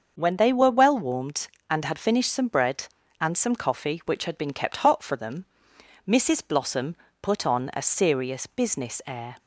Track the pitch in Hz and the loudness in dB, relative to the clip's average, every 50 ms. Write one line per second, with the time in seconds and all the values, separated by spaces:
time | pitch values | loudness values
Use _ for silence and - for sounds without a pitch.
0 | _ _ _ - 160 175 185 185 214 247 262 247 262 262 233 247 262 285 294 240 | _ _ _ -2 -2 -2 2 4 4 4 6 6 4 4 6 6 6 6 6 2
1 | 160 127 127 127 131 143 151 - - - _ _ _ _ 160 156 147 143 160 - | -2 -2 -2 -2 -4 -6 -8 -8 -10 -10 _ _ _ _ -4 -2 -2 -4 -6 -2
2 | - 220 233 254 247 - - - 254 233 - 143 123 123 139 - - - _ _ | 0 2 2 2 2 0 -2 -2 -2 2 2 2 2 2 0 -4 -10 -14 _ _
3 | _ _ _ _ 165 160 175 - - 240 247 - - 139 123 - - 147 156 170 | _ _ _ _ -2 -2 -2 -2 -2 -2 -2 0 0 -2 -2 -2 -4 -4 -4 -4
4 | - - - - - 170 160 - 151 143 139 - - - - - - 285 - - | -2 -4 -4 -2 -4 -8 -6 -4 -6 -6 -4 -4 -4 -4 -4 4 4 4 4 4
5 | - - 143 123 113 110 127 180 185 _ _ _ _ _ _ - - _ - - | -2 -6 -6 -6 -4 -8 -8 -10 -12 _ _ _ _ _ _ -20 -20 _ -20 -12
6 | _ 185 214 254 - - 320 - - _ 151 143 127 - - 135 123 156 170 _ | _ 2 2 4 4 2 -2 -2 -2 _ -2 0 0 0 -2 -2 -4 -4 -8 _
7 | _ _ _ _ - 196 208 - - 151 123 123 131 135 - - - - - - | _ _ _ _ -4 -4 -2 0 0 0 0 0 -2 -4 -8 -6 -4 -4 -2 2
8 | 196 165 143 131 127 127 131 127 - - _ - 247 220 - - 127 113 - - | 2 2 2 0 -2 -4 -6 -8 -10 -10 _ -2 -2 -2 -2 -6 -6 -8 -10 -12
9 | - - 131 120 117 120 123 - _ | -10 -10 -10 -10 -10 -12 -14 -16 _